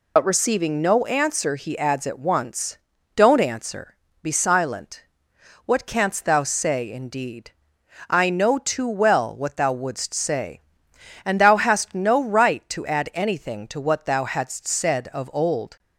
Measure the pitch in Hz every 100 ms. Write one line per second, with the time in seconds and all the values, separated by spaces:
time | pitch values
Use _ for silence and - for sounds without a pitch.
0 | _ 156 190 180 - 214 165 151 170 233
1 | 262 269 302 - 156 139 - 151 147 143
2 | 135 - 147 170 123 - - - _ _
3 | _ - 214 285 147 113 - 98 - _
4 | _ _ 156 147 190 180 160 101 80 -
5 | _ _ _ _ - - - 175 - 226
6 | 202 - - 151 139 - 170 131 117 123
7 | 127 131 127 117 - _ _ _ _ -
8 | - 175 180 180 208 269 - - 247 202
9 | 214 165 113 110 143 - 139 127 131 -
10 | - - - 139 95 - _ _ _ _
11 | - - - 190 202 208 233 208 - 190
12 | 196 269 254 208 233 139 _ - - 151
13 | 143 170 214 185 - 107 107 151 143 151
14 | - 135 131 151 127 - - - 170 131
15 | 123 147 131 147 170 131 107 - _